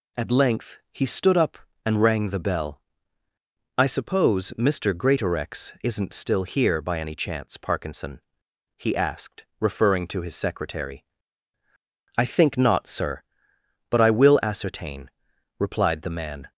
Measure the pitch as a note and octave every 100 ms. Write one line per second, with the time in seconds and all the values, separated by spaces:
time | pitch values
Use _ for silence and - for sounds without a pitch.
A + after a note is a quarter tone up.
0 | _ - G#2 B2+ C3+ A2 - - _ -
1 | C3+ - F#3+ F3+ D#3 - - _ A2+ G#2+
2 | A2+ A2 G#2 F#2 E2 F2 D2+ D2 _ _
3 | _ _ _ _ _ _ _ - C3 -
4 | - F#3+ D3+ F#2+ - - B2 D3+ G#2 F2
5 | B2 C#3 G2 E2 D2 - - - A#2+ G#2+
6 | F#2+ - - G2+ F#2 C#3 A2+ E2 D#2+ E2+
7 | D#2 D#2 - D2+ - - - E2+ D#2+ -
8 | D2 C2+ _ _ _ _ _ _ A#2 -
9 | E2 C#2+ - - _ _ G#2+ - G#2+ F#2+
10 | F2+ F#2 F2 - - - D2 E2 C#2 C2+
11 | _ _ _ _ _ _ _ _ _ _
12 | _ - B2 - D#3 B2+ B2+ F#2+ - -
13 | D#2+ C#2 _ _ _ _ _ _ _ A#2
14 | A2+ A2 C#3 C#3+ A2 G#2 F#2+ - D#2 C#2
15 | C#2 _ _ _ _ _ G2+ - F#2 E2
16 | E2 E2+ D#2 C#2+ C#2